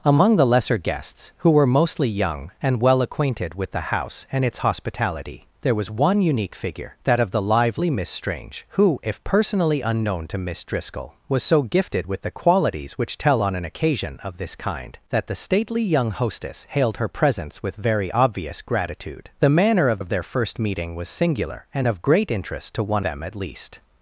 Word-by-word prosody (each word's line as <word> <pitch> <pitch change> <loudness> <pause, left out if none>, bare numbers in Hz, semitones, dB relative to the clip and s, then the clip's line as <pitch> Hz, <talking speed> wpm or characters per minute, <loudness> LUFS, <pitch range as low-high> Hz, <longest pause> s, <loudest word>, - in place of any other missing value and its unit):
Among 160 +10 +6
the 140 -9 +6
lesser 120 -1 +4
guests, - - -4
who 170 - +5
were 150 -2 +6
mostly 140 +1 +3
young 90 -7 -3
and 130 -4 0
well 130 0 +5
acquainted 120 - -2
with 95 -1 -6
the - - -4
house - - -2
and 135 -1 0
its 125 - -1
hospitality, - - -3
there 120 - +2
was 105 -1 -3
one 155 - +3
unique 125 - 0
figure, - - -8
that 120 - +3
of 120 -4 +2
the 110 +3 0
lively 115 - +2
Miss 95 - -2
Strange, - - -5
who, 195 -9 +3
if 110 -1 -5
personally 190 -8 +2
unknown 110 -7 -1
to 100 - -4
Miss 90 -2 -4
Driscoll, - - -5
was 135 -2 +2
so 160 -3 +5
gifted 175 - -1
with 95 +1 -5
the - - -5
qualities 175 - +2
which - - -2
tell 140 -6 +3
on 100 -2 0
an 90 - -5
occasion 150 - -2
of 95 -3 -9
this 95 -3 -4
kind, - - -7
that - - -1
the - - -4
stately 225 +4 +1
young 145 - +2
hostess 115 -1 -4
hailed 130 -6 +1
her 110 -3 -2
presence 105 - -1
with - - -5
very 105 -3 0
obvious 110 - +1
gratitude. - - -5
The 145 - +7
manner 175 - +5
of 110 -4 0
of 95 -2 -9
their - - -2
first - - -2
meeting 85 -6 -3
was 85 0 -5
singular, 170 -3 -1
and 135 -2 0
of 110 -7 0
great 175 - +3
interest 100 -5 -5
to - - 0
one 105 -1 -1
them 80 -4 -4
at 95 +5 -8
least. 95 -8 -6
120 Hz, 195 wpm, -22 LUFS, 100-150 Hz, -, The